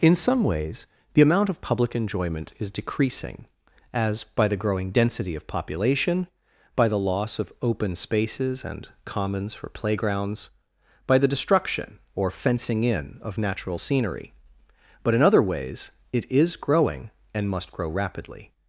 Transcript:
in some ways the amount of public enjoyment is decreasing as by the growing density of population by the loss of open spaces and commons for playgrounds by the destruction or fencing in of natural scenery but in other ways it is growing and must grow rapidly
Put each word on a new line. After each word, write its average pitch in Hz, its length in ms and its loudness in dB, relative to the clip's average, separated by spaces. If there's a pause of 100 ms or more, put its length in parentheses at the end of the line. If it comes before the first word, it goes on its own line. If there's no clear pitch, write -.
in 165 140 8
some 254 280 2
ways 82 440 -2 (260)
the 147 80 8
amount 175 300 6
of 175 120 -6
public 120 360 0
enjoyment 90 640 -4
is 101 100 -4
decreasing - 800 -4 (440)
as 110 300 -2
by - 240 2
the 101 100 2
growing 95 360 -2
density 110 420 0
of 78 140 -10
population 135 800 -2 (480)
by 120 100 6
the 107 120 0
loss 98 420 -2
of 101 120 -6 (100)
open 107 340 -2
spaces 127 680 -2
and - 240 -10 (160)
commons 98 520 -4
for - 140 -10
playgrounds 101 800 -2 (580)
by 131 100 6
the 135 80 4
destruction - 720 -2 (160)
or 95 160 0
fencing 120 540 -2
in 101 380 -2
of 101 160 -6
natural 95 420 -4
scenery 98 560 -2 (680)
but 113 140 4
in 123 80 6
other 190 180 6
ways 76 500 -4 (200)
it 117 180 -2
is 156 280 2
growing 110 540 0 (220)
and 101 160 -2
must 92 220 -4
grow 87 160 -6
rapidly 82 640 -6 (180)